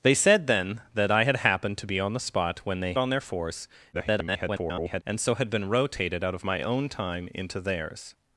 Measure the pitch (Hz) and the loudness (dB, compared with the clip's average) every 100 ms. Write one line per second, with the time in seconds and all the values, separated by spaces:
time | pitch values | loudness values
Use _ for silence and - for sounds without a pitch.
0 | 131 139 196 208 139 104 92 110 - 110 | 4 6 6 6 4 2 0 -6 -6 0
1 | 101 107 120 131 117 92 104 101 98 95 | 4 4 4 4 4 2 0 -4 -4 0
2 | 98 120 - 98 87 87 - 92 92 90 | 0 -2 -2 0 0 -2 -4 -2 0 0
3 | 127 131 - 92 82 - - - - - | 0 -2 -4 -6 -6 -8 -14 -20 -10 -6
4 | 104 107 85 95 92 101 85 85 85 92 | 0 0 0 -4 -2 -2 -2 -2 -4 -4
5 | - 107 - 117 120 107 98 120 139 - | -4 -2 0 0 0 -2 0 0 0 -2
6 | 90 87 92 90 95 92 76 127 139 - | -2 0 -2 -2 -2 -2 0 -2 -2 -4
7 | 92 87 87 - 92 98 92 90 78 - | -4 -4 -6 -8 -6 -4 -4 -2 -4 -10
8 | - _ _ | -18 _ _